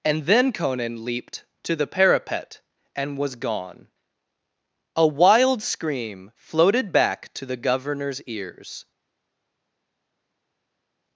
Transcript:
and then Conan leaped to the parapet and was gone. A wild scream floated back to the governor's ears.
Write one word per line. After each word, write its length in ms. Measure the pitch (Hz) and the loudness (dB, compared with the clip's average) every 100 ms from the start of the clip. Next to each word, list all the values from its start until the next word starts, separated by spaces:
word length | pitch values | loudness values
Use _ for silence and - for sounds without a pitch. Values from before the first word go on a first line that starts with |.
and 220 | 156 156 | 0 -2
then 260 | 147 226 262 | 2 2 2
Conan 540 | 196 151 127 120 117 | 0 -4 -2 -4 -6
leaped 400 | 113 120 - - _ _ | -6 -6 -8 -18 _ _
to 120 | - | -6
the 120 | 156 139 | -2 -2
parapet 720 | - 190 139 - 104 - - _ _ _ - | 2 4 4 0 -6 -6 -20 _ _ _ -8
and 220 | 143 139 | -6 -4
was 180 | 143 123 | -4 -4
gone. 520 | 123 107 92 85 - _ _ _ _ _ _ _ _ _ _ - | -4 -4 -6 -14 -20 _ _ _ _ _ _ _ _ _ _ 2
A 120 | 160 | 2
wild 540 | 143 180 226 262 254 | 6 6 6 4 0
scream 720 | - - 160 135 113 95 98 _ | -4 -6 -4 -4 -6 -10 -16 _
floated 560 | - 160 180 233 208 | -4 4 4 4 0
back 420 | 143 113 95 - - | 2 2 -2 -10 -14
to 100 | 127 | -8
the 120 | 127 | -4
governor's 640 | 127 131 135 143 143 131 | 0 -2 -2 -4 -4 -6
ears. 640 | - 110 92 87 - - - _ _ _ _ _ _ _ _ _ _ _ _ _ _ _ _ _ _ _ _ _ _ | -8 -8 -8 -12 -16 -16 -18 _ _ _ _ _ _ _ _ _ _ _ _ _ _ _ _ _ _ _ _ _ _